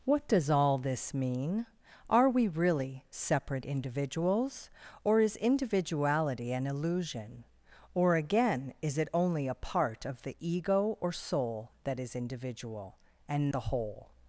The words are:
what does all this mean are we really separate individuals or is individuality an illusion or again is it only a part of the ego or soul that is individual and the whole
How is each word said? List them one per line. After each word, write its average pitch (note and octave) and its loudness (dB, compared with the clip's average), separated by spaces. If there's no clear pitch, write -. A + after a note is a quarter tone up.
what C#4+ 0
does D#3+ 4
all C#3+ 4
this B2+ -4
mean C3+ -2
are B3+ 6
we A#3 2
really D3+ 0
separate C3+ -2
individuals C#3+ -2
or A3 4
is G#3+ 2
individuality D#3 0
an C3 0
illusion C#3 -4
or F3+ 4
again D#3 2
is D3 -2
it D#3 0
only E3+ 2
a B2+ -2
part C3 -2
of C3 -8
the - -8
ego F#3+ 0
or F3 -2
soul A#2 -4
that C3 -4
is B2+ -8
individual A#2+ -8
and D3 0
the C3+ 0
whole A2+ -4